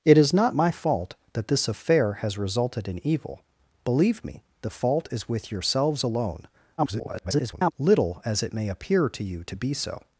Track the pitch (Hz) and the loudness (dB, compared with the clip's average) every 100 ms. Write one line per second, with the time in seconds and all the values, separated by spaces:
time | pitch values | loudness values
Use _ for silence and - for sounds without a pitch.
0 | 160 151 143 180 226 131 170 - 165 107 | 10 8 8 4 2 2 0 0 -2 -2
1 | 90 - _ - 107 139 - 104 - 165 | -4 -12 _ -6 0 0 0 -4 2 4
2 | 107 101 110 98 98 104 123 - 101 90 | 4 0 -4 -2 -2 -2 -2 -4 -6 -4
3 | 143 160 - 67 _ _ _ _ - 127 | -2 -2 -4 -14 _ _ _ _ -2 2
4 | 202 220 - - _ _ 110 - 123 147 | 2 0 -8 -12 _ _ -10 -2 0 0
5 | - 117 - 113 - 98 - 131 147 147 | -2 -8 -4 -6 -4 -6 -2 0 0 0
6 | 127 113 110 76 - _ _ - - 95 | -2 -2 -4 -6 -14 _ _ -4 -2 -2
7 | - - - 147 131 - 180 - 147 208 | -6 -8 -2 -2 -2 -2 -2 0 2 4
8 | 90 87 117 107 113 110 107 92 - 190 | 2 -2 -4 -2 -2 -4 -4 -6 -2 0
9 | 131 - 101 87 85 101 127 143 - 87 | 0 -4 -8 -8 -10 -6 -6 -4 -6 -10
10 | _ | _